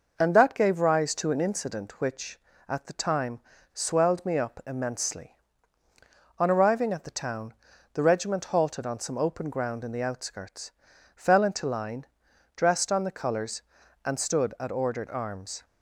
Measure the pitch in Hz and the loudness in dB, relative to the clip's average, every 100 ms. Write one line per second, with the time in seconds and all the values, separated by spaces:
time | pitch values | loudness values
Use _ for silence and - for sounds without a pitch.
0 | _ _ 165 185 262 - 202 170 170 156 | _ _ 6 8 6 4 2 4 4 4
1 | 151 - 160 135 180 202 117 107 101 - | 0 -2 0 0 0 -2 -6 -8 -10 -4
2 | 135 131 - - _ _ - 135 - - | -4 -4 -14 -16 _ _ -8 -8 -8 -8
3 | - 151 123 120 _ - _ - - 160 | -2 -2 -2 -8 _ -20 _ -8 0 4
4 | 170 180 185 156 120 - - 131 123 117 | 4 2 0 -2 -2 -6 -10 -4 -4 -4
5 | - - - _ _ _ _ _ _ _ | -6 -6 -16 _ _ _ _ _ _ _
6 | _ _ _ _ 175 185 196 233 233 170 | _ _ _ _ 2 6 6 4 0 -2
7 | - - 131 113 113 - _ _ _ - | -8 -8 -6 -6 -10 -16 _ _ _ 2
8 | 151 180 196 190 - 180 156 - 123 120 | 4 4 2 -4 0 2 2 -2 -6 -6
9 | - 127 160 - 160 131 120 117 120 120 | -6 -2 -2 -2 -6 -4 -4 -4 -6 -4
10 | 123 127 - - 95 - - _ _ _ | -4 -6 -10 -12 -14 -14 -18 _ _ _
11 | _ _ - 190 208 - 147 117 107 120 | _ _ 4 6 4 -2 -4 -4 -6 -10
12 | - _ _ _ _ - 170 175 - 196 | -14 _ _ _ _ 0 2 2 0 -2
13 | 190 - 127 110 110 - _ _ _ _ | -2 -4 -4 -2 -6 -10 _ _ _ _
14 | 139 135 - 160 120 - 127 113 127 120 | -6 -4 0 0 0 -2 -6 -2 -4 -4
15 | 110 127 110 98 95 - _ _ | -6 -6 -6 -8 -12 -14 _ _